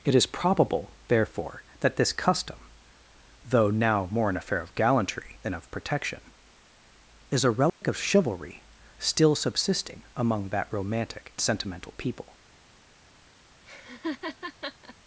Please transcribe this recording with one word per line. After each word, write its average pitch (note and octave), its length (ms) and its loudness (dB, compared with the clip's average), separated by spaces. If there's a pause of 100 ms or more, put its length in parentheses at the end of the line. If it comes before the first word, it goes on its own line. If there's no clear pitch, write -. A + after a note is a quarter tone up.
It C3 120 4
is B2 100 8
probable, C#3+ 680 0 (140)
therefore, G#2 560 0 (180)
that - 140 2
this - 180 0
custom, - 560 -2 (760)
though A#2 260 4
now G#2+ 420 2
more A2 180 2
an F#2 80 0
affair E2+ 240 -2
of D#2+ 140 -14
gallantry A2+ 680 0
than A2 100 -4
of - 180 -12
protection, - 500 -6 (1080)
is C3 140 0
a B2+ 80 4
relic C3 360 0
of B2 100 -2
chivalry G#2 680 0 (320)
still D#3 380 4
subsisting - 680 -2 (120)
among A2 340 0
that G2+ 220 -2
romantic G#2+ 680 -6
sentimental G2 580 -4
people. - 380 -8 (2750)